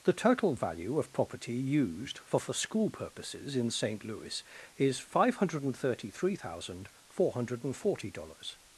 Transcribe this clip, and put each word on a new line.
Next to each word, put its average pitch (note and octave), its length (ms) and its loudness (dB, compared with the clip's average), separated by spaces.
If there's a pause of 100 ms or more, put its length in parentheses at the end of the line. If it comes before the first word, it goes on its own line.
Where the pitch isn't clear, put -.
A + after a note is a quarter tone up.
The F3+ 100 6
total A3+ 420 6
value F2+ 420 -2
of - 160 0
property - 400 -2
used C3 640 0
for - 220 0
for - 140 -4
school A3 360 0
purposes - 640 -8
in A#2+ 140 2
Saint A2 340 -2
Louis G#2+ 380 -8 (340)
is C3+ 240 2
five A3+ 360 4
hundred D#3+ 280 0 (120)
thirty A#2+ 340 -2
three F#3 280 -2
thousand F2 540 -8 (200)
four - 240 2
hundred B2 420 -2
forty B2+ 380 -2
dollars. - 460 -12 (180)